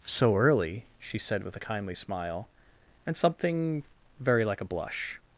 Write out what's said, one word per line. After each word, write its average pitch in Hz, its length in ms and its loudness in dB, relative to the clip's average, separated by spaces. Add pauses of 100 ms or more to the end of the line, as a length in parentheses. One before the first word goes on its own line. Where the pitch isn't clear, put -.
So 113 300 4
early,' 107 480 2 (160)
she - 200 -8
said 101 240 -2
with 98 120 -10
a 101 40 -10
kindly 98 380 -6
smile, 90 520 -4 (580)
and 170 120 -2
something 165 680 0 (380)
very 120 240 4
like 101 160 -2
a 98 40 -4
blush. - 540 -6 (180)